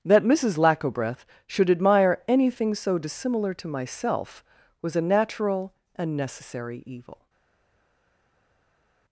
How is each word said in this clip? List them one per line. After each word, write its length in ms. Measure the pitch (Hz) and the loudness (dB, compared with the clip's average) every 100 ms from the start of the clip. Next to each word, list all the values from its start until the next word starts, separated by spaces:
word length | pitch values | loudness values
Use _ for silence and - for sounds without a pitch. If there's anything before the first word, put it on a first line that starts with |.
That 220 | 160 208 | 6 4
Missus 320 | 214 302 240 156 | 6 2 2 4
Lackobreath 680 | 160 156 143 123 113 131 _ _ | 2 2 -4 -2 -4 -4 _ _
should 240 | _ - 180 | _ 0 2
admire 540 | 170 190 202 190 - - | 4 4 6 4 0 0
anything 460 | 262 254 - 220 208 | 2 2 0 -4 -2
so 220 | 202 180 | -4 -4
dissimilar 540 | 156 - 262 240 202 | -4 -8 -4 -2 -4
to 120 | 180 165 | -6 -8
myself 800 | 139 127 - 240 123 98 - _ _ _ _ | -8 -8 -6 -4 -4 -6 -16 _ _ _ _
was 140 | 170 | -4
a 60 | 165 | -2
natural 760 | 170 202 220 - 208 190 190 _ _ - | 2 2 0 -4 -4 -4 -8 _ _ -8
and 200 | 170 147 | -6 -4
necessary 680 | 135 - - 127 120 120 - | -6 -8 -14 -12 -10 -12 -14
evil. 380 | 123 - - _ _ _ _ _ _ _ _ _ _ _ _ _ _ _ _ _ _ _ | -16 -16 -20 _ _ _ _ _ _ _ _ _ _ _ _ _ _ _ _ _ _ _